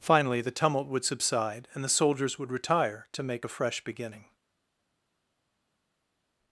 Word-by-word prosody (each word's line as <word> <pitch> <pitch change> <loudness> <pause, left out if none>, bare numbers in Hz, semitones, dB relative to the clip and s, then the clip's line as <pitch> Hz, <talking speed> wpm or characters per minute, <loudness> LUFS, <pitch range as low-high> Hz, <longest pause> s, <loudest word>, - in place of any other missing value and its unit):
Finally 140 -7 +5
the 125 - -4
tumult 140 0 +1
would 130 -1 -2
subside, 115 -2 0
and 135 - -6
the 135 - -4
soldiers 140 -3 +3
would 135 -3 -8
retire 130 -5 0
to - - -5
make 125 -3 -5
a - - -6
fresh 120 - -3
beginning. 115 -2 -10
130 Hz, 140 wpm, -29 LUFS, 120-140 Hz, -, Finally